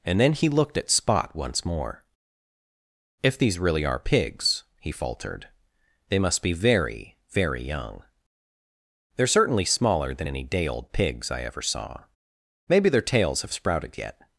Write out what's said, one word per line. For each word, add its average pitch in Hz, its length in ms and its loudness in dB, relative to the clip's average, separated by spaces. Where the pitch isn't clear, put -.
And 90 160 0
then 139 140 4
he 156 160 0
looked 147 280 0
at - 120 -6
Spot - 460 0
once 67 280 -6
more. 80 400 -6
"If 131 160 2
these 101 220 0
really 80 260 0
are 64 140 -2
pigs," - 640 0
he 78 120 -8
faltered, - 580 -8
"they 98 100 0
must 92 220 0
be 90 120 0
very, 82 640 0
very 71 340 -2
young. 60 400 -8
They're 127 120 2
certainly 113 380 4
smaller 76 480 2
than 76 140 -6
any 67 180 -6
day 85 240 0
old 60 240 -6
pigs 67 400 -2
I 62 100 -6
ever 58 200 -8
saw.... - 420 -8
Maybe 196 200 4
their 131 140 4
tails 87 400 2
have - 100 -10
sprouted - 460 -2
yet." 52 240 -10